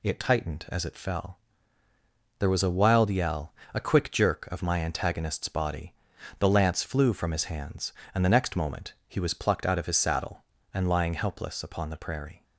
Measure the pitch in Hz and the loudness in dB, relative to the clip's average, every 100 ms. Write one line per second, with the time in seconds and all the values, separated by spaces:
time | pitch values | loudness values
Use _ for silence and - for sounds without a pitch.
0 | 104 90 - 123 - 76 - 90 82 - | -2 -2 2 2 2 -8 -6 -6 -6 -6
1 | - 87 - - _ _ _ _ _ _ | -6 -4 -6 -16 _ _ _ _ _ _
2 | _ _ _ _ 98 92 95 90 107 117 | _ _ _ _ 0 2 2 4 6 6
3 | 107 95 85 78 78 _ - - - 151 | 4 2 0 -2 -8 _ -10 -8 2 2
4 | - - 101 78 - 92 90 87 82 - | 2 2 2 2 -6 -4 0 0 -2 -2
5 | 90 82 80 - - 80 76 73 78 _ | -2 -2 -4 -6 -6 -4 -4 -4 -12 _
6 | _ _ - - 98 101 92 - - 131 | _ _ -20 0 4 6 6 2 -2 2
7 | 135 101 85 80 - 78 71 - - - | 2 2 -2 -2 -4 -6 -8 -10 -12 -12
8 | - 95 90 117 - 92 76 69 - _ | -6 2 4 4 2 -2 -4 -6 -12 _
9 | _ - 87 - - 95 92 87 85 82 | _ -4 -4 -2 -2 0 0 -2 0 -2
10 | - 69 - - _ _ _ 95 90 87 | 0 -2 -4 -14 _ _ _ -2 0 2
11 | 85 82 104 - 82 - - - 78 78 | 0 -2 -4 -4 -10 -8 -10 -8 -6 -8
12 | - 78 73 85 _ | -8 -8 -8 -16 _